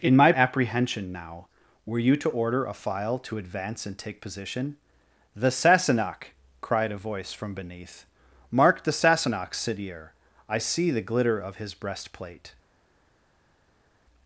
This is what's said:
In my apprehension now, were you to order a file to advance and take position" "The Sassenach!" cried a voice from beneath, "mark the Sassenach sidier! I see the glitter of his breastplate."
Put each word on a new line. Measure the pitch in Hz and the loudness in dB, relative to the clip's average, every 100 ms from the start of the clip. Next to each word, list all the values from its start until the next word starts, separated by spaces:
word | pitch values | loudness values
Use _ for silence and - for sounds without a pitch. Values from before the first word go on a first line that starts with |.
In | 127 | 6
my | 131 151 139 | 8 8 6
apprehension | 127 135 117 117 123 - 92 | 2 2 0 0 -2 -2 -6
now, | 90 82 85 98 _ _ _ - | -8 -12 -14 -16 _ _ _ -6
were | 117 | 0
you | 120 147 | 4 4
to | 160 | 2
order | 123 113 127 110 | 0 0 0 -2
a | |
file | 104 - 98 107 123 | -6 -6 -4 -4 -4
to | - 110 | -6 -10
advance | 90 95 98 110 104 | -8 -8 -6 -8 -10
and | 98 | -10
take | 107 104 | -12 -12
position" | 101 98 95 127 139 143 _ _ _ _ _ 104 | -12 -12 -8 -6 -6 -8 _ _ _ _ _ 0
"The | 127 | 0
Sassenach!" | - 170 180 - 117 95 - - _ _ _ | 4 6 6 4 0 0 -6 -20 _ _ _
cried | - 110 110 | -2 -2 0
a | 104 | -4
voice | 107 101 92 | -6 -8 -8
from | - 104 | -10 -8
beneath, | 95 90 87 87 - - _ _ _ _ | -8 -12 -14 -18 -20 -20 _ _ _ _
"mark | 120 156 175 | 6 6 6
the | - | -2
Sassenach | 147 165 165 135 101 90 | 2 4 4 0 -2 -6
sidier! | - - 104 98 85 80 _ _ _ - | -6 -6 -4 -6 -10 -16 _ _ _ -4
I | 110 | -4
see | - - 175 | -2 0 2
the | 120 | 0
glitter | 107 117 120 107 | 0 2 2 0
of | 95 98 | -4 -10
his | 104 | -12
breastplate." | - 101 92 - - 90 85 - _ _ _ _ _ _ _ _ _ _ _ _ _ _ _ _ _ | -8 -8 -8 -12 -14 -14 -14 -20 _ _ _ _ _ _ _ _ _ _ _ _ _ _ _ _ _